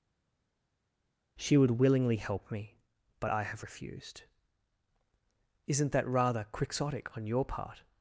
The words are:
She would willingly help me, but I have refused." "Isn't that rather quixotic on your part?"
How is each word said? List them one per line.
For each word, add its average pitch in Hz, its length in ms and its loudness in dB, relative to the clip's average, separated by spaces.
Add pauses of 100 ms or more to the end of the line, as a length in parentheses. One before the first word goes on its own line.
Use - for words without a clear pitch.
(1400)
She - 160 2
would 131 160 8
willingly 127 440 4
help 104 340 -6
me, 104 280 -10 (420)
but - 120 -2
I 107 140 0
have 107 220 -8
refused." - 640 -14 (1400)
"Isn't 147 280 0
that 135 120 2
rather 123 380 2
quixotic - 720 -6
on 110 100 -6
your 123 200 0
part?" - 380 -8 (160)